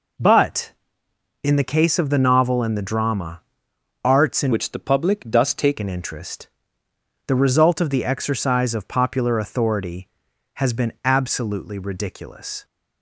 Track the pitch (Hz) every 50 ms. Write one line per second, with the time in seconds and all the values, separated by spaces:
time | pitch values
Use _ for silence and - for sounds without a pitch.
0 | _ _ _ - 113 196 226 214 131 - _ - - - _ _ _ _ _ _
1 | _ _ _ _ _ _ _ _ - 143 147 143 131 - 139 156 160 165 - -
2 | 160 139 143 135 131 127 127 127 127 123 127 123 117 113 110 104 98 98 110 113
3 | 110 113 110 98 87 82 82 - _ _ _ _ _ _ _ _ _ _ _ _
4 | - 123 131 139 156 147 - - - 131 120 107 - - - - _ - 139 139
5 | 147 185 208 202 - 117 110 117 127 - - - - 143 143 - 104 98 92 90
6 | 85 - 80 76 85 - - - - _ _ _ _ _ _ _ _ _ _ _
7 | _ _ _ _ _ - 135 127 135 135 127 151 156 170 170 - 175 147 139 131
8 | 87 110 135 - - - 139 - - 139 127 123 127 120 113 110 - _ - 127
9 | 127 123 - 131 120 120 117 113 104 - _ 131 117 110 110 104 92 90 87 90
10 | 92 _ _ _ _ _ _ _ _ _ _ - 139 127 117 117 120 113 - _
11 | - 127 131 135 135 - - - 120 107 104 95 69 90 104 98 90 98 95 90
12 | 104 92 _ - 85 62 - - - - - - - _ _ _ _ _ _ _